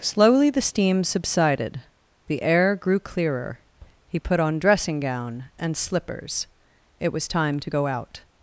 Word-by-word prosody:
Slowly 240 +7 +6
the 270 -2 0
steam 190 -4 +2
subsided, 155 - +1 0.5
the 150 -5 -4
air 175 +5 +4
grew 190 0 0
clearer, 160 -11 -4 0.5
he 170 - -4
put 180 +1 -1
on 160 -1 0
dressing 180 -3 +3
gown 125 -3 -6 0.2
and 165 -2 -3
slippers. 175 0 -2 0.5
It 170 -2 -2
was 160 -1 -1
time 155 -4 -1
to 145 - -9
go 145 -3 -1
out. 125 -4 -7
165 Hz, 150 wpm, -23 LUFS, 145-190 Hz, 0.5 s, Slowly